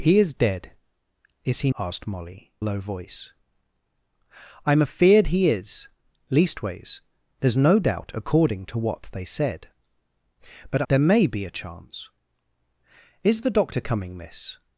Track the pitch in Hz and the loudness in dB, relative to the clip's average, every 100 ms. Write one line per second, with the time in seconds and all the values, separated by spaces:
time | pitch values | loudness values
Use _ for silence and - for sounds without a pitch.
0 | 156 202 190 - 113 92 - _ _ _ | 4 4 2 0 0 0 -10 _ _ _
1 | _ _ _ _ - 123 139 - 90 - | _ _ _ _ -4 0 0 -2 -6 -6
2 | - 95 85 98 _ _ 107 101 98 92 | -8 -10 -12 -16 _ _ -6 -4 -6 -8
3 | 90 - - _ _ _ _ _ _ _ | -8 -12 -14 _ _ _ _ _ _ _
4 | _ _ _ - - - - 147 147 - | _ _ _ -20 -20 -6 2 2 2 4
5 | 180 214 160 180 180 104 98 - - _ | 6 6 4 2 2 0 -4 -12 -14 _
6 | _ _ _ 135 180 - 98 90 - - | _ _ _ 2 2 -2 -8 -8 -12 -14
7 | _ _ _ _ 135 117 143 208 165 87 | _ _ _ _ 0 4 4 4 2 -4
8 | - - - 156 156 95 95 117 113 - | -8 -10 0 2 2 -2 -6 -4 -4 -6
9 | - 98 92 - 143 82 - _ _ _ | -10 -10 -6 -2 -4 -4 -16 _ _ _
10 | _ _ _ _ - - - 135 143 139 | _ _ _ _ -20 -20 -6 -4 0 2
11 | 151 226 156 101 92 - 87 85 - - | 4 4 2 -2 -6 -8 -10 -16 -18 -18
12 | - _ _ _ _ _ _ _ _ - | -18 _ _ _ _ _ _ _ _ -20
13 | _ _ 196 226 254 214 165 - - 110 | _ _ 0 2 0 0 0 -4 -2 -4
14 | 90 90 85 - - - _ | -4 -12 -12 -8 -8 -8 _